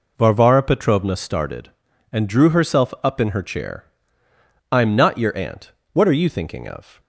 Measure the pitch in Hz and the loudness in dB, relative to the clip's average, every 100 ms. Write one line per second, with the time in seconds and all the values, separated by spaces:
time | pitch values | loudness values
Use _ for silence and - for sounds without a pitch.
0 | _ _ 113 107 120 131 135 135 - 101 | _ _ 2 4 4 4 2 -2 0 0
1 | 98 90 - 85 73 60 - _ _ _ | 0 -6 -6 -6 -6 -8 -16 _ _ _
2 | _ 113 107 113 160 170 160 147 123 - | _ -6 -2 4 4 4 0 0 0 -2
3 | 135 - 107 95 90 85 50 50 _ _ | -6 -2 -4 -4 -8 -10 -10 -12 _ _
4 | _ _ _ _ _ _ _ 127 113 104 | _ _ _ _ _ _ _ 0 2 2
5 | 165 - 110 - 71 - - _ _ 156 | 2 0 -4 -4 -8 -10 -20 _ _ 0
6 | 196 143 175 - 80 62 55 50 _ _ | 2 2 -2 -4 -8 -10 -14 -16 _ _